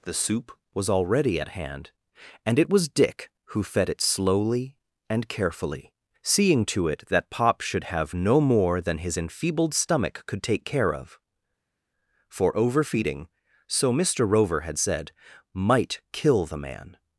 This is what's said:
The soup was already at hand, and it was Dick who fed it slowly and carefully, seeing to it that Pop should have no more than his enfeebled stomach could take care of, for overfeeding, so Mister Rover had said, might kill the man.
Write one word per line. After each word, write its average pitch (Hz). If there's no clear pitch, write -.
The 85
soup -
was 98
already 98
at 71
hand, 69
and 117
it 160
was 180
Dick -
who 107
fed 95
it -
slowly 107
and 113
carefully, 85
seeing 170
to 90
it 76
that 90
Pop 117
should -
have 80
no 98
more 101
than 82
his 87
enfeebled 156
stomach -
could 104
take -
care 107
of, 65
for -
overfeeding, 110
so -
Mister 139
Rover 95
had 78
said, 78
might 104
kill 113
the 80
man. 71